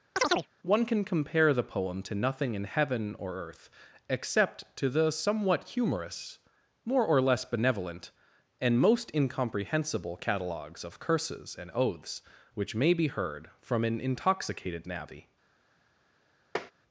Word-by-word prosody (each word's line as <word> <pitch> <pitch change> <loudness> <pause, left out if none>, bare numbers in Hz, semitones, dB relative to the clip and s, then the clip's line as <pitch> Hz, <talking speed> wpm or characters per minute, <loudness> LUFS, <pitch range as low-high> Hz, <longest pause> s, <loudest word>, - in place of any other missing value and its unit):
One 210 +6 +4
can 225 -3 +1
compare 160 -4 +4
the 125 -3 +1
poem 95 -1 -4
to 105 - -6
nothing 130 +3 0
in 100 -1 -4
heaven 115 -3 0
or 95 -2 -6
earth, - - -10 0.4
except - - +1
to 135 - +1
the 155 +4 +3
somewhat 190 +2 +1
humorous, 245 - -3 0.5
more 250 +1 +3
or 155 -9 +5
less 130 -1 +3
benevolent, 110 -9 -1 0.5
and 120 -1 +4
most 230 - +4
incomprehensible 130 - -1
catalogues 85 -6 -4
of 85 - -12
curses 165 -1 -2
and - - -11
oaths - - -1 0.3
which 100 +1 -4
may 150 +10 +5
be 165 -2 +2
heard 80 - -5
from 115 -2 0
an 115 0 0
intoxicated 130 - -1
navvy. 90 -4 -9
130 Hz, 130 wpm, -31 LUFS, 100-160 Hz, 0.5 s, or